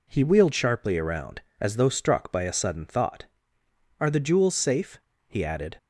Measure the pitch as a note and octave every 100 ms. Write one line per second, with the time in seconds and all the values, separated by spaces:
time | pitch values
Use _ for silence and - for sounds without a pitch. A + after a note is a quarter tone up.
0 | _ - C#3 G#3 F3+ - B2 A#2+ G#2 E2+
1 | D#2+ E2 C2 - _ _ G#2 G#2+ C3 -
2 | - C3 - F2+ F2+ - G2+ D#2+ D#2 A#2+
3 | A#2 - - _ _ _ _ _ _ _
4 | D3+ D3+ C#3 F3+ F#3+ - - C3+ G3 -
5 | _ _ _ G#2+ D#2 D#2 D2+ -